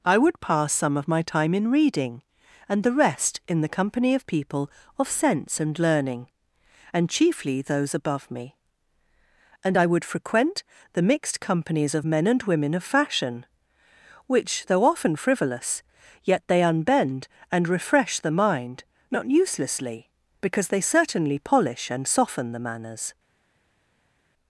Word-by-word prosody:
I 180 +2 +5
would 325 +9 +3
pass 150 -3 +1
some 145 -2 +2
of 145 - -5
my 165 -1 +2
time 160 0 0
in 205 +4 +1
reading, 150 - +1 0.4
and 200 +1 0
the 245 - +3
rest 290 -4 +2
in 170 -3 0
the 155 - -2
company 245 - +1
of 270 - -3
people 145 -3 -4 0.3
of 275 -1 0
sense 295 - 0
and 155 -1 -3
learning, 140 -7 0 0.6
and 170 -1 +1
chiefly 160 - +1
those 140 0 -2
above 145 -5 -4
me; 120 +3 -11 1.1
and 190 0 +2
I 175 -1 +6
would 170 -1 +1
frequent 235 - 0 0.3
the 175 - 0
mixed 275 - +1
companies 160 -6 -1
of 155 0 -2
men 160 +4 +1
and 245 +1 +2
women 165 -5 0
of 180 - -4
fashion, 135 - 0 0.8
which, - - 0
though 185 +4 +3
often 295 - +3
frivolous, 150 - -1 0.4
yet 185 -1 +1
they 175 -1 +4
unbend 160 - +2 0.2
and 175 -1 +1
refresh 235 +10 +2
the 160 - -2
mind, 155 -9 0 0.3
not - - -3
uselessly, 140 - 0 0.3
because 195 -1 -1
they 200 - 0
certainly 185 - +2
polish 210 - +1
and 130 +2 -5
soften 140 - +1
the 120 - -9
manners. 115 -2 -8
170 Hz, 145 wpm, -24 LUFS, 140-220 Hz, 1.1 s, I